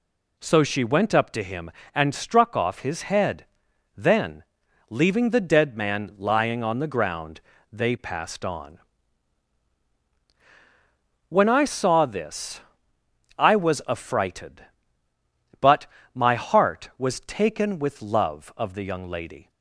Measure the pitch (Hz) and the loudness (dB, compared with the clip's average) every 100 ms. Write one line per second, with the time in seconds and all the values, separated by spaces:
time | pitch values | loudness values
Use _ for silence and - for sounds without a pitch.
0 | _ _ _ _ - 160 143 143 117 147 | _ _ _ _ 2 2 2 -2 0 0
1 | 214 156 - 113 92 92 85 - - 143 | 2 2 0 -8 -8 -10 -12 -18 -8 -2
2 | 143 - - 233 233 113 90 - 127 160 | -2 -2 0 2 2 0 -2 -4 -8 -8
3 | - 202 175 87 _ _ _ _ _ - | -2 0 0 -4 _ _ _ _ _ -2
4 | 120 214 95 78 _ _ _ _ _ 110 | 0 2 -2 -10 _ _ _ _ _ 0
5 | 175 202 240 240 175 156 151 110 104 104 | 2 2 0 0 2 2 2 -4 -4 -4
6 | 101 101 101 110 113 117 113 117 156 127 | -6 -6 0 0 0 -2 -4 -4 -4 -2
7 | 101 82 80 78 _ _ _ 107 117 123 | -2 -4 -10 -16 _ _ _ -4 -4 -4
8 | - 87 82 - 98 82 71 85 _ _ | -6 -10 -10 -10 -10 -10 -14 -20 _ _
9 | _ _ _ _ _ _ _ _ _ _ | _ _ _ _ _ _ _ _ _ _
10 | _ _ _ _ _ _ _ _ _ _ | _ _ _ _ _ _ _ _ _ _
11 | _ _ _ 175 208 254 294 - 196 165 | _ _ _ 2 4 4 2 0 4 4
12 | 143 101 78 - - - _ _ _ _ | 4 -2 -8 -12 -14 -16 _ _ _ _
13 | _ _ _ - 151 214 165 147 - 117 | _ _ _ 4 4 6 2 -2 -4 -8
14 | - 120 95 - 73 67 - _ _ _ | -2 -2 -2 -6 -18 -20 -20 _ _ _
15 | _ _ _ _ _ _ 135 147 - - | _ _ _ _ _ _ 4 4 0 -20
16 | _ 123 123 117 - 214 123 80 - _ | _ 0 2 2 2 4 4 -2 -18 _
17 | 131 - - - 214 220 208 180 143 - | -4 -4 -12 -2 -2 0 -4 -2 -6 -6
18 | 107 110 87 76 - - 107 92 95 92 | -2 0 0 -4 -18 -8 -8 -6 -6 -8
19 | 90 87 82 71 - _ | -8 -10 -10 -16 -20 _